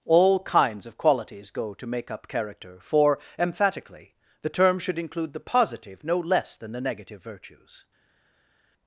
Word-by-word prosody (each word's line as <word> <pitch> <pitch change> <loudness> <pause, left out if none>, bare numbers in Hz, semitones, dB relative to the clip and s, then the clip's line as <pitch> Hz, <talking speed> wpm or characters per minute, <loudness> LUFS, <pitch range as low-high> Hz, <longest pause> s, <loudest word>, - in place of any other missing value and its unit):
All 185 +4 +7
kinds 115 - +2
of 115 -1 -16
qualities 115 -9 +1
go 105 -2 -6
to 120 - -12
make 120 0 -5
up 110 - -9
character, 95 -4 -7
for, 145 +6 +4 0.2
emphatically, 175 +3 -1 0.3
the 155 - -3
term 185 +3 +4
should 180 -1 -1
include 165 -2 -5
the 155 - -7
positive 120 - -1
no 170 +3 +1
less 180 +1 0
than 110 -1 -12
the 125 +2 -6
negative 105 -6 -6
virtues. - - -14
145 Hz, 155 wpm, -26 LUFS, 110-175 Hz, 0.3 s, All